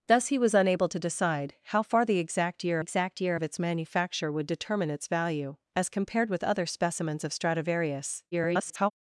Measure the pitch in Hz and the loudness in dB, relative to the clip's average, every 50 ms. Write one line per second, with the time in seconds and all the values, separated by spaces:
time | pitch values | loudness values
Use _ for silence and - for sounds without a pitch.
0 | _ - 233 247 - - 285 262 240 220 214 202 190 190 185 180 190 170 - 180 | _ 4 4 4 4 0 0 2 4 6 6 6 6 6 4 2 2 0 0 -2
1 | 165 170 - - 196 170 156 143 143 143 - _ _ - - 208 220 - - 233 | -4 -4 -2 0 0 0 0 0 -4 -6 -10 _ _ -2 0 0 0 2 2 2
2 | 240 226 208 180 170 160 - 190 170 175 - - - 175 170 160 156 - - 190 | 4 4 2 2 0 0 0 0 0 0 -2 -4 -2 0 0 0 -2 0 0 -2
3 | 180 185 _ - 190 180 175 165 160 151 - - 170 170 170 165 160 - - 185 | -2 -2 _ -2 -2 0 0 0 -2 -4 -2 -2 -2 0 0 -2 -4 -2 -2 -2
4 | 175 175 - - 175 151 147 156 151 147 165 - - - 214 202 175 151 147 143 | -2 -2 -4 -4 -4 -2 -2 -2 -2 -2 -4 -4 -2 -4 -2 0 0 -2 -2 -6
5 | - - 180 165 170 170 160 147 143 135 151 _ _ _ _ 185 185 - - 202 | -4 -2 -2 0 0 0 -2 -2 -4 -6 -8 _ _ _ _ -4 -4 -2 -2 -4
6 | 202 - - 226 233 220 190 170 - - 208 202 175 160 - - 180 170 165 - | -4 0 0 0 0 0 0 0 0 0 0 0 0 -4 -2 0 0 0 0 -2
7 | 170 160 151 151 - 151 - - - 170 165 165 156 175 170 170 170 151 143 135 | -4 -2 -2 -4 -4 -6 -6 -2 -2 0 0 0 0 0 0 0 0 -2 -2 -4
8 | 143 - - - _ _ 175 170 165 170 175 180 - - - - 202 208 _ _ | -6 -8 -8 -10 _ _ -2 0 0 2 0 0 -2 -4 -4 -2 -2 -2 _ _